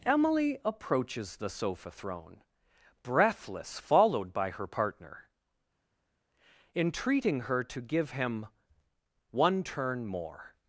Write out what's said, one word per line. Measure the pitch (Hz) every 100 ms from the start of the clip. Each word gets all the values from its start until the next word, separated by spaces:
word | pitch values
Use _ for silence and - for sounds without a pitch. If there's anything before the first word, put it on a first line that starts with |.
Emily | - 302 311 311 294 277
approaches | 214 214 - 135 123 120 95 -
the | 101
sofa | - 104 90 87
throne, | - 98 90 82 92 _ _ _ _ - _
breathless | 123 131 214 - - 92 - -
followed | - 160 220 127 92
by | 101 95
her | 90 95
partner, | - 104 - 82 - - _ _ _ _ _ _ _ _ _ _ _ _ _ _
entreating | 180 170 - 254 277 226 139
her | 120 127
to | 123 131
give | 120 160 151
him | 131 127 113 110 _ _ _ _ _ _ _ _
"one | 117 165 190
turn | - - 131 127 110
more." | 92 82 78 - _